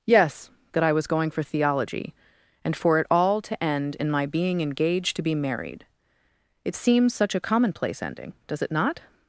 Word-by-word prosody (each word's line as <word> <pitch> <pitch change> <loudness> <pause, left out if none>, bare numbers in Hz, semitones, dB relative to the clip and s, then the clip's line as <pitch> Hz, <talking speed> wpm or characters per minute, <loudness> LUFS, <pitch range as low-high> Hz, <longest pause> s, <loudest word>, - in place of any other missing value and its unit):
"Yes; 185 - +5 0.2
that 165 - +2
I 160 -1 +4
was 155 0 0
going 160 -1 0
for 155 - -3
theology. 145 -2 -1 0.5
And 160 - -1
for 160 0 +3
it 160 - -1
all 185 +5 +4
to 215 -4 -7
end 145 -2 -1
in 150 +1 -2
my 145 -1 +1
being 175 +5 -1
engaged 160 +5 0
to 185 - -3
be 160 -1 0
married! 140 -5 -4 0.8
It - - -4
seems 245 0 +4
such 205 -2 +1
a 185 - 0
commonplace 220 -2 0
ending, - - -9
does - - -6
it - - -3
not?" - - 0
160 Hz, 185 wpm, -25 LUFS, 150-185 Hz, 0.8 s, Yes